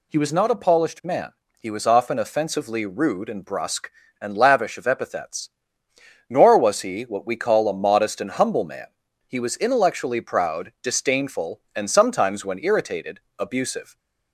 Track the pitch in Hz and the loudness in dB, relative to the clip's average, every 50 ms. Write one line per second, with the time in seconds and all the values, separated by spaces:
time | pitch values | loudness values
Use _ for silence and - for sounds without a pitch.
0 | _ _ - 151 147 139 151 175 208 233 240 - - 185 170 165 165 151 - - | _ _ -2 -2 -2 0 0 0 2 2 0 0 4 4 4 4 2 -2 -6 -10
1 | - 175 175 123 78 - _ _ _ _ _ _ - 113 104 104 - 120 117 120 | -8 -6 -6 -6 -6 -10 _ _ _ _ _ _ -8 -8 -6 -2 2 6 6 6
2 | 120 - 147 120 104 - - 147 156 156 - 151 139 117 110 113 107 98 90 107 | 4 2 -4 -4 -4 -2 -2 -4 -4 -2 -4 -6 -6 -4 -6 -6 -6 -6 -4 -2
3 | 156 151 101 90 104 120 110 98 90 - 98 87 82 82 - - - - _ _ | -2 -2 -2 -4 -8 -10 -10 -12 -8 -6 -6 -6 -4 -6 -8 -8 -10 -14 _ _
4 | _ _ _ _ 110 104 101 101 120 139 139 127 113 98 - 107 92 120 131 - | _ _ _ _ -10 -8 0 4 6 6 6 4 2 -6 -8 -4 -2 -2 -2 -2
5 | 123 - - 80 64 _ - - - _ _ _ _ _ _ _ _ _ _ - | -4 -10 -10 -12 -12 _ -12 -14 -14 _ _ _ _ _ _ _ _ _ _ -20
6 | - - _ _ _ _ 120 139 180 226 240 185 123 107 98 - - 98 90 101 | -20 -20 _ _ _ _ 6 8 8 8 8 6 4 2 0 0 -6 -6 -8 -8
7 | 127 123 101 98 - 113 117 113 - 120 110 110 110 107 95 95 98 101 101 104 | -8 -8 -8 -8 -4 -6 -6 -4 0 2 2 4 4 2 -2 0 2 2 4 4
8 | 107 104 - - 110 98 - - 202 233 190 127 98 78 67 65 58 _ _ _ | 2 0 -2 -8 -10 -8 0 0 0 2 2 -4 -4 -4 -10 -14 -16 _ _ _
9 | _ _ _ _ _ _ - 127 120 117 - - 185 240 269 240 190 170 - - | _ _ _ _ _ _ -8 -6 -6 -6 -4 -4 -2 0 2 2 2 2 0 -2
10 | - 131 120 117 - - - 101 87 82 78 85 92 95 _ _ - 123 - - | -6 -4 -6 -6 -6 -2 -2 -2 -2 -2 -4 -8 -10 -12 _ _ -8 -4 -4 -2
11 | - 143 131 135 139 131 - 95 82 82 107 _ _ _ _ 110 104 98 - 196 | 0 0 0 0 -2 -6 -6 -6 -6 -8 -10 _ _ _ _ -8 -6 2 4 4
12 | 220 254 - - 104 95 101 98 - 95 92 92 151 185 214 185 - - 98 82 | 4 4 2 0 0 0 0 -4 -8 -8 -8 -6 -2 0 0 0 -2 -4 -8 -8
13 | 73 78 73 _ _ _ _ - 98 - 123 127 131 - - - - - _ _ | -8 -10 -14 _ _ _ _ -10 -10 -6 -4 -4 -4 -4 -8 -10 -12 -14 _ _
14 | _ _ _ _ _ _ | _ _ _ _ _ _